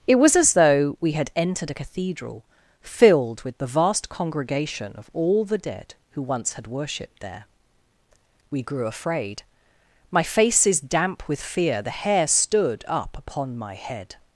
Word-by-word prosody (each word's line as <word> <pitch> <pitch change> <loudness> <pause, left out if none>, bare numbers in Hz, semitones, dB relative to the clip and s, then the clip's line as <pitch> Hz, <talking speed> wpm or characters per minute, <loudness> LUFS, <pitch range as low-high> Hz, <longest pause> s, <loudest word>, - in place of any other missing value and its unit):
It 255 - +7
was 300 +5 +7
as 345 -4 +7
though 145 -4 +4
we 165 - 0
had 145 -4 -4
entered 170 -1 -2
a - - -9
cathedral 180 +4 -9 0.4
filled 140 - +4
with 130 -1 -11
the 135 - -6
vast 165 - 0
congregation 145 - -5
of 105 +1 -19
all 190 +7 +1
the 215 +1 -2
dead 180 -6 -12 0.2
who 145 - -8
once 130 -4 -4
had 110 - -15
worshipped 140 +5 -8
there. - - -14 1.0
We 140 -3 -5
grew 125 -3 -6
afraid 110 -2 -6 0.7
my 175 -2 +3
face 220 +6 +5
is 195 -5 +4
damp 180 +8 -2
with 145 -3 -4
fear, 170 - -2
the - - -8
hair 205 -6 0
stood 430 - +2
up - - -5
upon 135 -4 -9
my 105 -4 -11
head. - - -12
155 Hz, 165 wpm, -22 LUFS, 135-185 Hz, 1.0 s, It